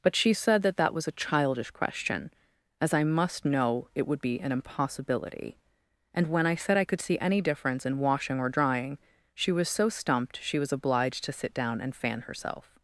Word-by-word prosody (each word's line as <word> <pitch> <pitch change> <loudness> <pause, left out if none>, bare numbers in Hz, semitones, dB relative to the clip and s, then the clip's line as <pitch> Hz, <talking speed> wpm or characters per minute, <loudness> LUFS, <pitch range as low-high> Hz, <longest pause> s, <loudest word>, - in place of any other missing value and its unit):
But 185 - +4
she 225 - +6
said 215 +1 +4
that 195 -2 +2
that 160 -1 +3
was 160 -1 -4
a - - -1
childish 140 -6 0
question, - - -3 0.5
as 160 +1 +1
I 150 -1 +5
must 165 +3 +1
know 125 -4 +1
it - - -1
would 145 -1 -2
be 125 0 -2
an 140 - -4
impossibility; 135 -1 -4 0.6
and 175 0 +2
when 165 0 +2
I 165 0 +3
said 195 +5 +2
I 195 - +5
could 185 -1 -2
see 175 -1 0
any 195 +3 +2
difference 135 -5 -1
in 130 +1 -1
washing 135 -1 +1
or 125 - +1
drying, 135 0 +1 0.4
she 190 - +1
was 175 -1 +1
so 210 +1 +3
stumped 125 - -1
she 155 - -1
was 145 -1 -2
obliged 130 -2 0
to 145 - -3
sit - - -6
down 115 -3 -2
and 130 0 -6
fan 115 -2 -3
herself. - - -10
145 Hz, 205 wpm, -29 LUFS, 130-170 Hz, 0.6 s, she